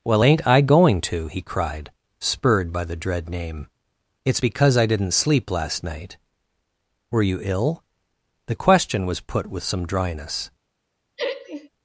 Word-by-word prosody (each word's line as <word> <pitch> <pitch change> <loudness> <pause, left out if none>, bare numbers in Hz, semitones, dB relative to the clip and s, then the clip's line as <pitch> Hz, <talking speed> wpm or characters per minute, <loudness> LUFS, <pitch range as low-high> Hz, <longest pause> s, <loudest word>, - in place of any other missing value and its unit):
"Well, 110 0 +3
ain't 155 +5 +5
I 130 +3 +7
going 145 - +6
to?" 80 -2 -4
he 95 +5 -8
cried, 75 -4 -6 0.3
spurred 85 -3 +1
by 90 0 -4
the 85 0 -8
dread 85 -1 -5
name. 80 -3 -9 0.6
"It's 130 - +1
because 130 +2 +3
I 115 -2 +5
didn't 100 -5 -1
sleep 140 - +3
last 80 -5 -3
night." - - -10 0.9
"Were 110 -2 +1
you 95 -2 -1
ill?" 110 - -2 0.7
The 115 - -3
question 175 - +3
was 90 -3 -4
put - - -5
with - - -9
some 90 -2 -3
dryness. 85 -4 -4
95 Hz, 145 wpm, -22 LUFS, 85-125 Hz, 0.9 s, I